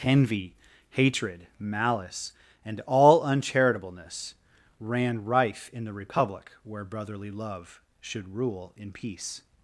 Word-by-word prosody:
"Envy, 115 -9 +3 0.3
hatred, 115 -10 +1
malice, 105 -2 -2 0.3
and 110 -1 -8
all 145 +5 +9
uncharitableness" 120 - 0 0.4
ran 120 0 -2
rife 120 -1 +1
in 115 -2 -8
the 105 - -9
Republic 100 -1 -2
where 105 -1 -11
brotherly 105 0 -10
love 100 -4 -11 0.2
should 95 -4 -9
rule 100 -7 -5
in 105 -1 -14
peace. 100 -2 -9
110 Hz, 110 wpm, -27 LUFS, 100-125 Hz, 0.4 s, all